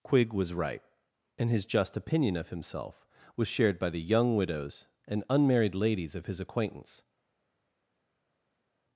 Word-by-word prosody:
Quigg 120 -5 +4
was 95 -3 -1
right; 85 -4 -3 0.6
and 115 - 0
his 110 -4 +1
just 100 -3 +1
opinion 145 - +1
of 80 - -5
himself 85 -3 -9 0.3
was 115 -2 0
shared 105 -4 +3
by 90 0 -1
the 85 -1 -5
young 115 +7 +3
widows 80 -8 -3 0.2
and 105 0 -3
unmarried 130 -8 +5
ladies 95 -6 0
of - - -8
his - - -6
acquaintance. - - -5
105 Hz, 140 wpm, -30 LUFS, 85-115 Hz, 0.6 s, unmarried